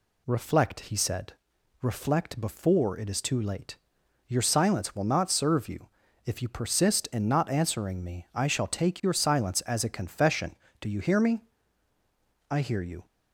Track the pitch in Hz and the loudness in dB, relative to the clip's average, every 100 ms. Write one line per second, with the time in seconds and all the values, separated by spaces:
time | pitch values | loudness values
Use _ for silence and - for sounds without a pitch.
0 | _ _ - 120 - 156 120 - - 104 | _ _ -2 -2 2 2 2 -2 -6 -2
1 | - 92 - - _ _ _ _ 127 - | -2 -2 -8 -20 _ _ _ _ -4 -2
2 | - 151 - 117 110 - 165 185 110 90 | 0 0 0 -8 -8 0 2 4 2 -2
3 | 104 95 - 127 101 98 - - _ _ | -4 -4 -2 -2 -2 -6 -10 -20 _ _
4 | _ _ _ 120 - 147 190 160 - 104 | _ _ _ 0 4 4 4 2 -2 -4
5 | 101 147 185 - 143 165 - - - _ | 0 2 2 0 2 0 0 -12 -14 _
6 | _ _ - - 117 - 120 - 190 - | _ _ -8 -6 -8 -6 -2 2 4 2
7 | - 117 104 143 - 139 160 - 98 92 | -2 -2 2 2 2 0 0 -2 -4 -4
8 | 90 90 - 117 139 - 104 - 170 175 | -6 -10 -8 -4 -2 0 -2 0 0 0
9 | 190 165 151 147 98 90 - 117 113 - | -2 2 2 2 2 -2 -2 -2 -2 -4
10 | 92 - 156 - - - _ _ 110 101 | -10 2 2 4 -6 -10 _ _ -6 -2
11 | 165 202 226 226 _ _ _ _ _ _ | 2 4 4 0 _ _ _ _ _ _
12 | _ _ _ _ _ 147 123 107 87 87 | _ _ _ _ _ -2 0 -2 -2 -8
13 | - _ _ | -14 _ _